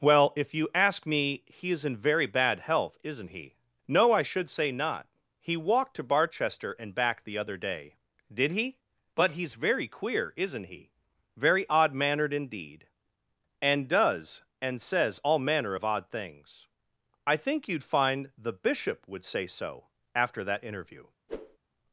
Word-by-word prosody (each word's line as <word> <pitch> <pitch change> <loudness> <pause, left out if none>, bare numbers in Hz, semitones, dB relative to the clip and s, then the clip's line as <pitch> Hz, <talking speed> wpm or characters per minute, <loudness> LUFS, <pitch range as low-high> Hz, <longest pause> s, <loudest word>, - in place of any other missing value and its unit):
"Well; 145 0 +8
if 145 +1 -3
you 155 0 0
ask 195 -1 +4
me, 145 -3 +1
He 180 0 -6
is 160 -4 -2
in 130 -6 -3
very 150 +6 +3
bad 130 0 +3
health, 160 0 0
isn't 110 - -9
he?" 75 -10 -14 0.3
"No; 235 0 +6
I - - +5
should 185 -3 -3
say 145 - 0
not. 150 +5 -3 0.3
He 170 0 -3
walked 245 +11 +1
to - - -5
Barchester 160 +3 0
and 105 -4 -12
back 120 -2 0
the 105 -1 -6
other 105 - -5
day." 75 +1 -6 0.4
"Did 135 +7 +2
he? 255 +6 -2 0.3
But 185 - +4
he's 165 -6 -6
very - - +1
queer, - - -3
isn't - - -3
he?" - - -18 0.4
"Very 190 +1 +4
odd 155 -2 +5
mannered 145 +2 +1
indeed." 105 - -7 0.7
"And 140 -1 +3
does 80 -1 +2 0.2
and 130 -2 -3
says 180 - 0
all 155 +2 +4
manner 130 -8 0
of 95 +3 -5
odd 105 -3 -2
things?" 75 -8 -11 0.6
"I 150 +1 +4
think 280 - -3
you'd 160 -7 -3
find 135 0 +1
the 115 +1 -5
bishop 95 -4 -2
would - - -11
say - - -3
so - - -8 0.2
after 120 0 0
that 100 +4 -3
interview." 100 -6 -12
145 Hz, 165 wpm, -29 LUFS, 115-160 Hz, 0.7 s, Well